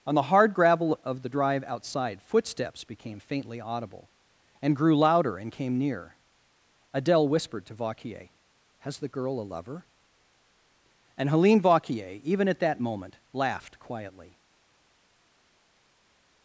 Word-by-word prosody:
On 140 +2 -2
the 145 - +4
hard 200 +7 +6
gravel 170 -3 +4
of 130 0 -6
the 125 - -8
drive 140 0 0
outside 120 -4 -6
footsteps 220 - -2
became 110 -2 -15
faintly 120 -2 -8
audible, 115 -2 -9 0.5
and 145 +2 +1
grew 155 +1 +4
louder 160 +3 +4
and 110 +3 -11
came 125 -1 -4
near. 135 -3 -4 0.7
Adele 155 +3 +3
whispered 140 - -2
to 110 - -16
Vauquier: 110 -1 -9 0.5
"Has 140 +1 -10
the 145 - -7
girl 130 0 -5
a 110 - -8
lover?" 110 - -12 1.3
And 135 +1 -2
Helene 195 +8 +6
Vauquier, 115 - +2
even 200 +6 +1
at 185 - 0
that 160 -4 +1
moment, 110 -6 -7
laughed - - -4
quietly. 95 -7 -14
135 Hz, 130 wpm, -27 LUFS, 115-160 Hz, 1.3 s, hard